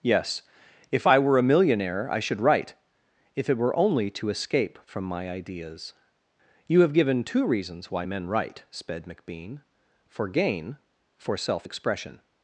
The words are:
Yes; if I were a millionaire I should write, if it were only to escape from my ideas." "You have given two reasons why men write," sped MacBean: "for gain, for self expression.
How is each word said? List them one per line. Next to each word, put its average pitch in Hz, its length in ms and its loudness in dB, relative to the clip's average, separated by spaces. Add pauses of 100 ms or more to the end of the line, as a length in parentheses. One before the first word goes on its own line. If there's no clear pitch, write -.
Yes; 107 400 0 (500)
if 131 140 -2
I 135 140 8
were 135 180 4
a 123 60 6
millionaire 123 640 2
I 107 100 -2
should 107 220 -4
write, 123 340 2 (600)
if 139 140 -4
it 135 80 2
were 120 180 0
only 160 360 2
to - 180 -6
escape 107 560 -2
from - 180 -8
my 92 260 -6
ideas." 87 640 -12 (760)
"You 175 140 6
have 156 120 4
given 135 300 4
two 262 220 -2
reasons 90 460 -4
why 87 140 -4
men 92 240 -6
write," 95 420 -4
sped 82 360 -10
MacBean: 87 560 -14 (460)
"for 107 200 -6
gain, 110 500 -2 (400)
for - 180 -4
self - 320 -4
expression. - 560 -6 (220)